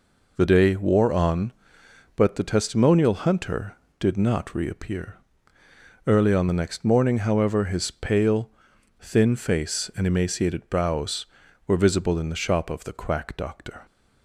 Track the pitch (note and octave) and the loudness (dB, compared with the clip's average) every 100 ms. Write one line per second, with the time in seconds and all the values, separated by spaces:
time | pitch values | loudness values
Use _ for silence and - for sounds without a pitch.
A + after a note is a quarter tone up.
0 | _ _ _ - F2 F#2 F#2+ F#2+ G2 F#2+ | _ _ _ -2 4 6 4 2 0 2
1 | A#2 F2 E2+ E2+ A2 _ _ _ - - | 2 0 0 0 -6 _ _ _ -20 -20
2 | _ - G#2 - F#2+ A2 - A2+ C3 E3+ | _ 0 0 0 -2 -2 -2 2 4 4
3 | C#3 G2 E3 F3+ - A#1+ G2+ - _ _ | 2 0 -2 -2 -4 -8 -8 -18 _ _
4 | G2 F#2 A2 G#2 - - D#2 - - F#2 | -2 0 -2 -2 -6 -6 -6 -8 -10 -10
5 | - - _ _ _ _ _ _ - _ | -10 -20 _ _ _ _ _ _ -20 _
6 | - G#2+ G#2+ G2 F2+ F2 E2 - A2 A#2 | 2 4 6 4 2 0 -2 -2 2 2
7 | B2+ A#2+ G#2+ G#2+ G#2+ G#2+ F#2+ F2+ - _ | 2 0 0 0 2 0 0 -4 -6 _
8 | - G#2 G#2+ G#2+ A2+ _ _ _ _ _ | 0 2 2 0 -2 _ _ _ _ _
9 | - A2+ A2+ A#2+ - E2+ D2+ - - - | -2 2 2 0 -2 -2 -2 -8 -8 -4
10 | F#2 F2+ F2+ - F2+ E2+ _ F2+ E2+ D#2 | 0 0 0 0 -2 -2 _ -2 -2 -2
11 | D2 - - _ _ _ - F#2 G2 F2+ | -6 -8 -12 _ _ _ -4 2 4 2
12 | F2+ E2+ D#2+ E2 - F2 D#2+ D2 - - | 0 -2 -4 -6 -2 -2 -2 -10 -10 -12
13 | - D#2 - - - - - - - _ | -6 -6 -6 -10 -10 -10 -18 -18 -20 _
14 | _ _ | _ _